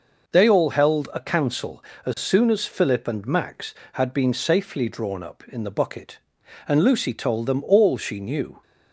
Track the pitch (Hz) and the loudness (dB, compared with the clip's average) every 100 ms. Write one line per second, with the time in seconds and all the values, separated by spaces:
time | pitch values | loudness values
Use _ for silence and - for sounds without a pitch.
0 | _ _ _ 175 226 196 156 120 147 156 | _ _ _ 4 6 4 4 2 2 2
1 | 139 - - 170 135 - 92 - - - | -4 -10 -2 0 0 -2 -10 -12 -20 -10
2 | - 117 - 196 240 214 - - 160 123 | -8 -6 0 2 4 0 -4 -2 0 0
3 | - 110 104 170 - - - - - - | -2 -6 -2 -4 -4 -12 -18 -18 -14 -4
4 | 127 135 127 120 - 180 - 151 117 - | -2 0 0 0 0 0 -2 -4 -4 -4
5 | 107 95 87 - - 127 104 107 - - | -6 -6 -10 -16 -14 -8 -6 -4 -4 -6
6 | - - _ _ _ - - 147 208 254 | -16 -20 _ _ _ -18 0 2 4 2
7 | - 110 135 113 117 135 - 208 202 127 | -2 -4 -2 -2 -2 -4 2 4 4 0
8 | - 101 98 151 - - _ _ _ | -6 -8 -6 -6 -6 -12 _ _ _